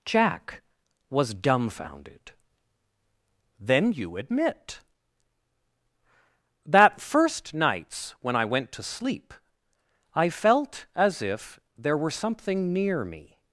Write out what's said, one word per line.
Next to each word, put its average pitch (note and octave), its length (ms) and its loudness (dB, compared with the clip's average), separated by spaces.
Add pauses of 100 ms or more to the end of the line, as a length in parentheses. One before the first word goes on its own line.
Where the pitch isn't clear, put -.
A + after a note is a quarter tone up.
Jack - 560 0 (480)
was C3 240 0
dumbfounded. F#2+ 960 -2 (1300)
"Then C3 320 2
you F#2 260 -6
admit" B3 640 -4 (1800)
"That G3 360 6
first - 520 0
nights C3+ 580 -2 (100)
when B2 140 -2
I A2+ 100 2
went A#2+ 280 -2
to - 100 -14
sleep - 500 -8 (800)
I E3+ 160 2
felt A#3 680 0
as G3 260 0
if G#2 400 -6 (160)
there C#3+ 200 -2
were D3+ 140 -2
something F#3+ 640 -4
near F#3 320 -2
me. D#2+ 340 -14 (140)